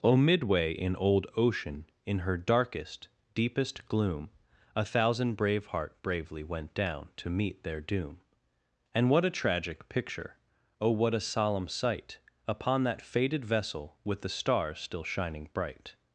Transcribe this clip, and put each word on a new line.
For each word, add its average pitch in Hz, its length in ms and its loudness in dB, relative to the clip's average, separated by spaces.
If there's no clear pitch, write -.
O 127 140 8
midway 123 560 4
in 92 220 -2
old 98 320 4
ocean, 85 480 0
in 101 120 -2
her 92 160 0
darkest, 101 720 -2
deepest 127 520 -2
gloom, 92 440 0
A 107 80 2
thousand 117 520 2
brave 104 320 2
heart - 340 -6
bravely 80 420 -4
went 78 300 -6
down 82 440 -2
to - 120 -8
meet 92 340 -2
their 80 180 -6
doom, 82 400 -4
And 123 160 4
what 170 140 4
a 185 40 0
tragic 87 600 -2
picture! - 480 -6
Oh, 110 100 2
what 113 240 2
a 113 60 0
solemn 104 480 0
sight - 500 -4
Upon 131 360 0
that 123 180 -2
fated 135 440 -2
vessel 101 580 -2
with 101 180 -2
the 95 80 -4
stars 90 500 0
still 85 240 -8
shining 80 500 -6
bright! 80 400 -6